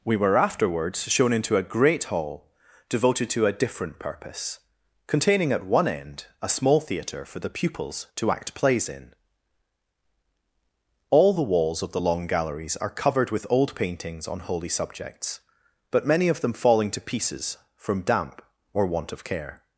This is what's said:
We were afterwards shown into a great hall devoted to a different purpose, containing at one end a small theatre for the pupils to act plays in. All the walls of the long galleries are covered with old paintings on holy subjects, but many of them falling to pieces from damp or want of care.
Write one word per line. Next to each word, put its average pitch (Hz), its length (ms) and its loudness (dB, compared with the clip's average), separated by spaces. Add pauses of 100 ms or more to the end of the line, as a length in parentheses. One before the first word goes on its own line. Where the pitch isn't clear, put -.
We 113 140 2
were 98 200 4
afterwards 95 640 0
shown 123 280 2
into 110 260 2
a 95 60 2
great 131 420 2
hall 76 420 -6 (420)
devoted 123 400 2
to 113 160 2
a 101 80 2
different 98 460 -4
purpose, - 600 -10 (460)
containing 175 460 2
at 92 140 0
one 131 220 4
end 71 380 -8 (160)
a - 80 -6
small 143 320 2
theatre 76 420 -6
for - 160 -12
the - 120 -6
pupils - 640 -6
to 110 160 0
act - 240 -4
plays 127 380 2
in. 67 220 -14 (2000)
All 180 240 8
the 170 100 0
walls 82 380 2
of 90 120 -6
the 90 80 -2
long 87 280 0
galleries 80 520 -4
are 104 120 -4
covered 127 400 0
with 107 180 -4
old 135 280 2
paintings 85 500 -6
on 85 140 -8
holy 85 280 -4
subjects, - 720 -8 (520)
but 123 140 2
many 165 200 4
of 165 140 2
them 120 140 0
falling 110 360 4
to - 100 -6
pieces - 560 -6 (200)
from 98 260 -2
damp 87 400 0 (300)
or 101 140 2
want 82 260 -4
of 87 100 -14
care. 76 420 -8 (140)